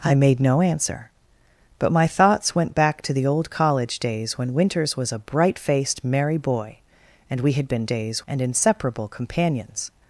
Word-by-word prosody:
I 140 - +4
made 135 -1 +5
no 135 +4 +4
answer, 165 -5 -1 0.7
but - - 0
my 165 -1 +4
thoughts 190 +5 +4
went 170 -1 0
back 155 0 +2
to 145 - -2
the 135 0 0
old 150 +3 0
college 140 -7 0
days 115 -1 -4
when 125 -1 -4
Winters 170 -2 +1
was 125 -3 -2
a 115 - -6
bright 160 - 0
faced, 135 -2 -1
merry 140 +5 0
boy, 125 -7 -4 0.5
and 130 -2 -4
we 145 +2 +3
had 140 0 -2
been 115 -4 -3
days 110 -1 -4
and 140 -2 -4
inseparable 125 - +1
companions. 125 -2 -4
135 Hz, 180 wpm, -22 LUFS, 125-155 Hz, 0.7 s, made